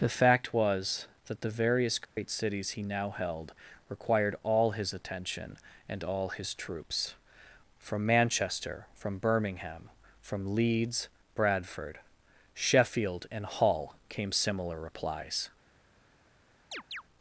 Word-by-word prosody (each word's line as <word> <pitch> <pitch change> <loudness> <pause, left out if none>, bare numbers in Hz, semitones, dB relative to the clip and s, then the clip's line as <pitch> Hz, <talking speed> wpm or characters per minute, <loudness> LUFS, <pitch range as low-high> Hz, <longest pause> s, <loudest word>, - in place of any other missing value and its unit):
The - - +4
fact 125 +2 +6
was 100 -4 +2 0.2
that - - -7
the 110 - -2
various 115 +1 +3
great - - -8
cities 100 -3 -1
he 105 - -6
now 100 0 -3
held 80 -4 -4 0.4
required 105 -2 +2
all 110 +1 +5
his 105 -2 -2
attention 90 -1 -7 0.3
and - - -6
all 95 +1 -2
his 95 - -5
troops. - - -3 0.7
From 105 0 -3
Manchester, 120 0 +3
from 100 -2 -6
Birmingham, 95 -6 -1 0.3
from 100 0 -5
Leeds, 115 +1 +2 0.3
Bradford, 100 -4 0 0.6
Sheffield, 95 -7 +4
and 110 -2 -7
Hull - - +2
came 100 -2 -4
similar 90 -5 +1
replies. 80 0 -4
105 Hz, 110 wpm, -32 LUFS, 95-115 Hz, 0.7 s, fact